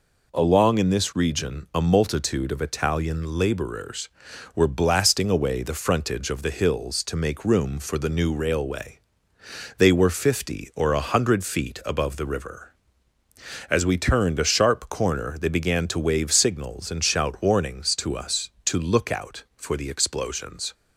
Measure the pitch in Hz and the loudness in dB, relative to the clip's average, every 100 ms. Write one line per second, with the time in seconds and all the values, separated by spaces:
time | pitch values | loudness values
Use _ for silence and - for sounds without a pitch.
0 | _ _ _ - 85 95 107 110 92 98 | _ _ _ 2 6 6 6 4 4 2
1 | 98 87 87 73 69 71 - 82 85 95 | 0 0 0 0 -6 -8 -4 0 4 6
2 | 107 82 - 67 67 69 76 - 76 78 | 4 0 -2 -4 -4 -4 -6 -2 -2 0
3 | 80 80 80 80 98 101 64 57 50 - | -2 -4 -4 0 0 0 -4 -8 -10 -12
4 | - _ - - - - 80 69 85 87 | -12 _ -20 -18 -10 0 0 4 4 4
5 | 101 - 98 90 71 64 64 76 - 82 | 4 2 2 2 2 0 -4 -4 0 0
6 | - 64 65 69 76 - 90 58 62 - | -2 -6 -4 -4 -6 0 0 0 -4 -6
7 | - 85 80 73 107 110 69 69 - 80 | -4 -2 -2 -2 2 2 2 -4 -6 -4
8 | 78 80 82 76 80 78 67 69 - - | -2 0 0 0 -2 -2 -2 -8 -12 -18
9 | _ _ _ _ - - - - 95 87 | _ _ _ _ -18 -16 -16 6 6 8
10 | 92 - 139 127 - 50 - - 78 73 | 4 4 0 0 -6 -10 -10 -2 0 0
11 | 71 117 123 104 - 85 64 65 - 76 | 2 0 4 2 0 -4 -4 -8 -6 -2
12 | 71 71 71 69 - - - _ _ _ | -4 -4 -6 -6 -8 -16 -20 _ _ _
13 | _ _ _ _ - - - 90 87 90 | _ _ _ _ -16 -14 -2 0 2 2
14 | - 127 92 76 76 - 110 120 - - | 2 2 2 0 0 4 4 2 -4 -2
15 | 104 71 58 78 80 85 87 87 85 85 | 0 0 -4 -4 -2 0 0 0 -2 -2
16 | 80 80 76 - 120 78 64 - - 82 | 0 0 2 2 2 -2 -10 -10 -8 -4
17 | - 85 73 - 95 107 71 65 73 - | -2 0 -2 0 2 2 0 -6 -6 -4
18 | 80 62 - - - _ - 87 82 117 | -4 -6 -4 -6 -6 _ -2 -2 2 0
19 | - - 50 - _ _ - 73 69 67 | 0 -6 -6 -16 _ _ -6 -4 -4 -4
20 | - 71 60 - - - - - _ | -2 -2 -6 -8 -10 -10 -12 -12 _